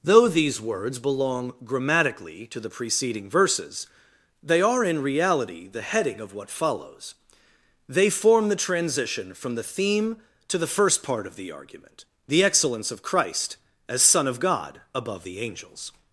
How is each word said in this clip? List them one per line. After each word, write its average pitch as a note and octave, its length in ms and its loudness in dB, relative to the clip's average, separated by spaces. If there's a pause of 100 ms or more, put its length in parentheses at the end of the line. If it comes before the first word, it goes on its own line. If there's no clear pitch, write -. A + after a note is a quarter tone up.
Though A3 240 8
these D#3 320 2
words A2 380 -6
belong B2+ 560 -2 (100)
grammatically B2 840 -2
to - 120 -10
the A2 120 -8
preceding A2 580 -4
verses, D#3 560 0 (560)
they E3 180 2
are A#3 240 2
in E3 200 -2
reality C3+ 640 0
the G#2+ 160 -10
heading D3+ 360 -2
of G2+ 140 -12
what G2+ 160 -12
follows. - 640 -6 (760)
They F#3 220 4
form A3 400 4
the G3+ 60 2
transition C3+ 800 -4
from B2 180 -8
the A2+ 100 -6
theme G#3 540 -2 (300)
to - 100 -2
the E3 100 0
first - 360 2
part A2 240 -4
of F2 80 -14
the F#2 160 -10
argument, - 540 -20 (220)
the D#3+ 160 4
excellence B2+ 460 2
of A2 140 -12
Christ - 540 -2 (300)
as B2+ 140 -2
Son D#3 240 6
of B2 140 -2
God G#2 420 -2 (140)
above G#2 320 -8
the F#2 160 -10
angels. F#2 500 -10 (220)